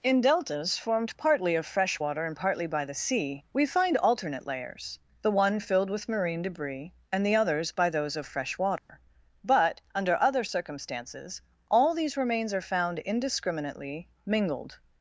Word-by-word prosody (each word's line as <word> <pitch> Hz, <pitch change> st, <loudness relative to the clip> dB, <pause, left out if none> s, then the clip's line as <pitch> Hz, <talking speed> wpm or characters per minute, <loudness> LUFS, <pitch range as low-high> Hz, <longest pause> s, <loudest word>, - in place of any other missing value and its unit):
In 260 Hz, 0 st, +5 dB
deltas 250 Hz, -, +2 dB
formed 225 Hz, 0 st, -1 dB
partly 295 Hz, -, +3 dB
of 160 Hz, -1 st, 0 dB
fresh 190 Hz, -1 st, 0 dB
water 150 Hz, +2 st, -2 dB
and 160 Hz, -2 st, -5 dB
partly 185 Hz, -1 st, -1 dB
by 150 Hz, -2 st, -1 dB
the 140 Hz, 0 st, -9 dB
sea, 140 Hz, -, -1 dB
we 285 Hz, +2 st, +3 dB
find 365 Hz, +4 st, +3 dB
alternate 160 Hz, -, +1 dB
layers, 130 Hz, -2 st, -7 dB, 0.3 s
the 215 Hz, -, +3 dB
one 200 Hz, +1 st, +3 dB
filled 195 Hz, -1 st, +1 dB
with 210 Hz, +2 st, -5 dB
marine 175 Hz, -6 st, -1 dB
debris, 150 Hz, -3 st, -7 dB, 0.2 s
and 195 Hz, +1 st, +1 dB
the 210 Hz, -, +4 dB
others 160 Hz, -7 st, +2 dB
by 175 Hz, -1 st, +2 dB
those 150 Hz, -2 st, -2 dB
of 150 Hz, -2 st, -5 dB
fresh 135 Hz, +6 st, -5 dB
water; 185 Hz, -, -3 dB, 0.4 s
but, -, -, +4 dB
under 185 Hz, -3 st, +2 dB
other 260 Hz, +4 st, +3 dB
circumstances, 150 Hz, -2 st, -6 dB, 0.3 s
all 265 Hz, +10 st, +6 dB
these 310 Hz, -4 st, -1 dB
remains 230 Hz, -5 st, 0 dB
are 190 Hz, -1 st, -3 dB
found 175 Hz, -3 st, 0 dB
indiscriminately 170 Hz, -, -3 dB, 0.2 s
mingled. 205 Hz, -7 st, -1 dB
185 Hz, 165 wpm, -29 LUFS, 155-225 Hz, 0.4 s, all